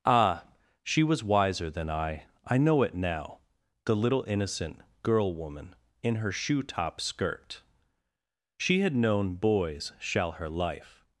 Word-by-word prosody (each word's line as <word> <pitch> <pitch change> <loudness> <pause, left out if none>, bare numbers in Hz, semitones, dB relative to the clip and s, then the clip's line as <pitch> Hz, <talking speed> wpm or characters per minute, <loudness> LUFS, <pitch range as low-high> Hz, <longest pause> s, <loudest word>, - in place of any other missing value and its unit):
Ah, - - +5 0.4
she 155 - +3
was 155 -5 +2
wiser 95 -5 +2
than 80 0 -6
I 80 0 -4 0.2
I 125 - +2
know 150 0 +6
it 90 - +1
now 85 -4 -4 0.5
the 115 - +3
little 120 +5 +2
innocent 100 -5 -3 0.2
girl 110 -6 +2
woman 75 -3 -11 0.3
in 115 - 0
her 110 -3 -2
shoe 140 +7 0
top - - -4
skirt. - - -4 1.0
She 185 +1 +4
had 195 -8 +2
known 100 -6 +2
boys 90 -7 0
shall 85 - -1
her 80 -2 -8
life. 85 -1 -5
100 Hz, 145 wpm, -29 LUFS, 80-115 Hz, 1.0 s, know